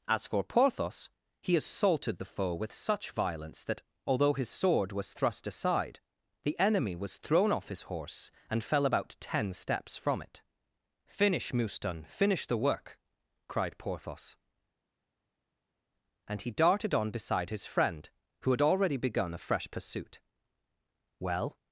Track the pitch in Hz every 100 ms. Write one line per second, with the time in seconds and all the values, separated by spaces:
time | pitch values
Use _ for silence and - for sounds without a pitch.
0 | - 110 - 104 - 233 262 - 87 -
1 | - _ _ _ - 170 - - 202 156
2 | - 92 95 - 92 85 107 - - 202
3 | - - 95 82 78 - - 110 _ _
4 | - 127 143 139 123 - 185 135 95 98
5 | - - 127 - 104 - 180 151 73 -
6 | _ _ _ _ 147 - 196 208 110 87
7 | 98 - - 165 214 127 - 95 - 85
8 | 73 - - _ _ 113 - 147 139 117
9 | - - - 151 101 92 - 120 - -
10 | 143 113 - - _ _ _ _ _ _
11 | _ - 202 170 - 120 113 - 98 85
12 | 76 - 202 190 - 113 135 107 - -
13 | _ _ _ _ - 117 92 - 107 87
14 | - 76 - - _ _ _ _ _ _
15 | _ _ _ _ _ _ _ _ _ _
16 | _ _ - 107 123 110 160 196 202 139
17 | 107 110 - 98 90 107 - - 131 80
18 | - _ _ _ 131 123 147 190 190 135
19 | 127 110 90 85 - 101 - - - 104
20 | 82 - _ _ _ _ _ _ _ _
21 | _ _ 92 87 120 _ _